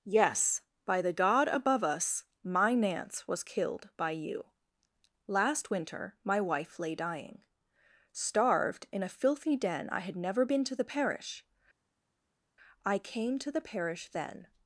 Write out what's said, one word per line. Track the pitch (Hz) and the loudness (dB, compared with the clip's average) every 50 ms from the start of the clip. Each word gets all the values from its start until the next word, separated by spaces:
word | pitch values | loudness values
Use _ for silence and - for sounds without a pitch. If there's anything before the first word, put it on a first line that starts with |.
| _ | _
Yes, | 208 185 220 202 151 - - - - - - _ _ _ _ _ | 4 4 6 6 6 4 2 2 0 0 -2 _ _ _ _ _
by | - 185 185 180 | 0 0 2 2
the | 180 175 | 0 2
God | 185 185 190 220 262 294 | 2 4 4 4 4 4
above | - - 277 - 269 269 233 202 | 2 0 0 2 2 2 4 2
us, | 151 147 170 - - - - - _ _ _ - | 0 0 0 -2 -2 -2 -4 -6 _ _ _ -6
My | 180 180 180 202 226 247 | 0 4 4 4 6 6
Nance | 240 214 196 170 - - - - - - | 4 4 2 0 -2 -6 -8 -12 -12 -4
was | - 175 - | -4 -4 -4
killed | - - - 214 180 - - - - - _ | -4 -4 -2 0 0 0 -2 -6 -10 -16 _
by | - 170 160 | -4 -4 -4
you!' | 160 160 151 - - - - _ _ _ _ _ _ _ _ _ _ _ _ _ _ _ _ | -2 -4 -6 -6 -6 -8 -8 _ _ _ _ _ _ _ _ _ _ _ _ _ _ _ _
Last | - 196 196 208 254 302 - - - | -2 0 2 2 2 0 -2 -2 -2
winter | 208 185 160 - - - - 190 - _ _ | -2 -2 -2 -6 -8 -10 -10 -10 -12 _ _
my | 196 196 208 | 0 0 2
wife | 202 175 156 143 175 - - | 2 0 0 -2 -2 -8 -8
lay | - 170 160 160 | -6 -6 -4 -4
dying. | - 165 170 170 - - - - - _ _ _ _ _ _ _ _ _ _ _ _ _ _ | -4 -4 -4 -6 -8 -10 -14 -18 -20 _ _ _ _ _ _ _ _ _ _ _ _ _ _
Starved | _ - - - - 208 233 254 196 - - - - - - _ | _ -8 -8 0 2 4 4 6 4 4 2 0 -2 -6 -12 _
in | - 196 | -4 -4
a | 190 | -4
filthy | 180 - - - 262 294 285 - 311 294 | -4 -4 2 2 2 2 4 2 0 2
den; | 262 - 269 165 139 - - | 2 2 0 0 -2 -4 -4
I | - | -4
had | - 175 190 196 | -4 -4 -4 -6
never | 180 175 185 196 247 254 | -4 -4 -2 2 2 2
been | 247 277 277 269 | 2 2 0 0
to | - 262 | -2 -2
the | 240 240 | -4 -4
parish, | - - 294 285 233 - - - - - - _ _ _ _ _ _ _ _ _ _ _ _ _ _ _ _ _ _ _ _ _ _ _ _ - - - _ _ | -2 -2 0 0 0 -2 -4 -8 -12 -14 -14 _ _ _ _ _ _ _ _ _ _ _ _ _ _ _ _ _ _ _ _ _ _ _ _ -20 -20 -20 _ _
I | - 202 196 | 0 0 0
came | - - - 233 220 240 269 269 | -2 -6 -6 -4 -2 -2 -2 -2
to | - 294 | -4 -4
the | 285 320 | -4 -4
parish | 311 - - 185 170 170 170 170 - - | -6 -4 -6 -4 -2 -2 -4 -6 -12 -10
then. | - 170 147 - - - 180 _ _ _ _ | -8 -8 -8 -6 -10 -16 -20 _ _ _ _